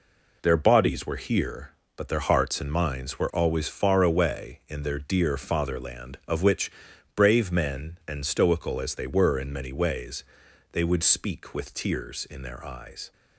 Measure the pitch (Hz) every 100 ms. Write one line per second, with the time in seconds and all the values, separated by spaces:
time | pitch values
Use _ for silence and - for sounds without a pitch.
0 | _ _ _ _ 85 82 104 117 90 65
1 | - 69 - 110 65 62 73 _ _ -
2 | - 78 - 73 69 - 71 80 82 65
3 | 64 - 78 - 85 80 76 - 98 95
4 | 90 82 82 52 55 67 _ 73 73 71
5 | 71 92 82 69 - 80 69 64 62 60
6 | 62 - - 82 98 95 - - - -
7 | _ - 101 117 95 87 73 67 76 85
8 | - 73 69 - 90 82 - 65 65 -
9 | 67 92 87 67 67 69 65 67 85 65
10 | 60 - - - - _ _ 90 82 87
11 | - - 104 80 - 73 - - 104 69
12 | 60 58 - 67 64 62 73 62 55 -
13 | - _ _